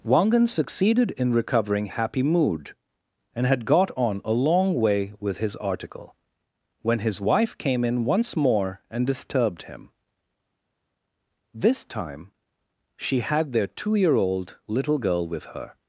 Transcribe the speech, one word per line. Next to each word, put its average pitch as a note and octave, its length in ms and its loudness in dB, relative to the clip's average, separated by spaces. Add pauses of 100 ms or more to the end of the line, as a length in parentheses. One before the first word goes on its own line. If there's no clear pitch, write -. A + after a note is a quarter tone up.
Wangen A3 440 4
succeeded G#3+ 640 2
in B2 200 0
recovering G#2+ 580 0
happy A2+ 340 -2
mood, C#3 500 0 (640)
and B2 100 0
had B2+ 180 0
got E3 320 4
on G#2+ 280 0
a A2 80 -2
long E3+ 420 2
way G#2 460 2
with G2 180 -2
his G#2+ 200 -2
article, - 580 -6 (680)
when A2+ 180 0
his G#2 200 -2
wife D#3 360 0
came B2+ 280 -2
in A#2+ 200 0
once F#3+ 320 0
more G#2 540 0
and A#2+ 160 -2
disturbed B2 580 -2
him. A1 260 -16 (1600)
This F3+ 320 0
time E2 480 -8 (640)
she - 240 -2
had D3+ 320 -2
their A2 140 2
two G#3+ 300 -4
year F3+ 180 4
old F#2+ 440 0 (100)
little C3+ 320 0
girl F2 280 0
with E2 200 -8
her. A#1 300 -14 (120)